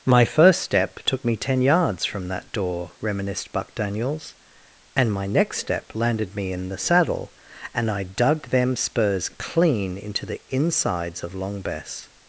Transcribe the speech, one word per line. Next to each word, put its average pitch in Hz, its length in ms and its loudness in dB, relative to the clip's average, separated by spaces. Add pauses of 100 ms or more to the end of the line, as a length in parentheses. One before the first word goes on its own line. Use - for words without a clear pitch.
"My 123 200 6
first 170 380 6
step 95 400 0
took - 200 -2
me 117 140 2
ten 131 240 0
yards 135 440 2
from 92 220 -6
that 92 240 -8
door," 90 480 -4
reminisced 98 520 -4
Buck - 240 -6
Daniels, 110 580 -4 (640)
"and 120 160 2
my 98 140 -2
next 135 320 0
step - 360 -4
landed 110 400 -2
me 95 200 -2
in 92 160 -4
the 95 80 -6
saddle, 117 560 0 (400)
and 113 180 0
I 98 120 -2
dug 123 440 0
them 127 300 2
spurs 101 500 0
clean 107 720 0
into 104 280 -6
the 101 220 -6
insides 101 760 -2
of 87 120 -8
Long 98 260 -4
Bess. 82 480 -8 (220)